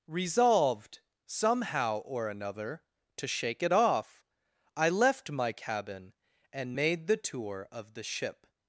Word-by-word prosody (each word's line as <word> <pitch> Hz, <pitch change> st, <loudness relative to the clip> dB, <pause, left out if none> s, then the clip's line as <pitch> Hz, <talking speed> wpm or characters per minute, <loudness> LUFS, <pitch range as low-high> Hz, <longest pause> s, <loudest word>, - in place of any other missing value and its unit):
Resolved, 175 Hz, -, +3 dB, 0.3 s
somehow 195 Hz, -, +1 dB
or 120 Hz, -2 st, -5 dB
another, 105 Hz, +1 st, -7 dB, 0.3 s
to -, -, -5 dB
shake 115 Hz, -, -2 dB
it 175 Hz, 0 st, +1 dB
off, 195 Hz, -, +3 dB, 0.5 s
I 160 Hz, +2 st, +4 dB
left 255 Hz, +4 st, +3 dB
my 125 Hz, -5 st, -1 dB
cabin 100 Hz, -4 st, -7 dB, 0.4 s
and 130 Hz, -2 st, -7 dB
made 160 Hz, +3 st, +1 dB
the 215 Hz, +1 st, +4 dB
tour 100 Hz, -, -6 dB
of 110 Hz, -2 st, -13 dB
the 115 Hz, -2 st, -11 dB
ship. -, -, -5 dB
130 Hz, 130 wpm, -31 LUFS, 110-180 Hz, 0.5 s, I